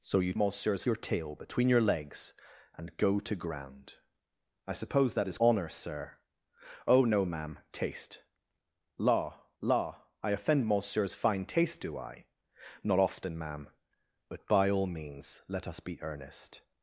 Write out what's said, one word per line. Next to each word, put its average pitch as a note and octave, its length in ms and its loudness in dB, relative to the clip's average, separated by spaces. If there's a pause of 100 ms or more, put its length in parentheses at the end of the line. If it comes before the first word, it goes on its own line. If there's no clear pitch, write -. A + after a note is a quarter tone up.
So - 160 2
you F2+ 160 0
monsieur's G2+ 500 0
your A#2 100 2
tail D#2+ 400 -4
between - 320 0
your B2 140 6
legs D#2+ 520 0 (420)
and E2 220 -12
go G2+ 220 2
to G2+ 160 -2
ground. C#2 600 -10 (680)
I G2 60 -6
suppose B2+ 420 2
that G2 140 0
is F2+ 120 0
honour, A2 300 4
sir." D2 480 -4 (720)
"Oh B2+ 180 6
no, G#2 200 2
ma'am. D#2+ 340 -6 (120)
Taste." - 520 -4 (760)
"La G2+ 420 0 (220)
la, G#2+ 400 -2 (220)
I G#2+ 80 0
offend C3 340 0
monsieur's G2+ 500 2
fine G2 300 0
taste, - 360 0
do D#2 160 -6
I?" A#1+ 300 -10 (560)
"Not F#2+ 160 4
often, F2+ 380 0
ma'am. D2+ 320 -8 (600)
But - 180 -12
by G2 220 6
all G2 180 2
means D2+ 600 -6
let F#2 200 -4
us F2+ 120 -4
be F2 220 -8
earnest. D2 600 -8 (220)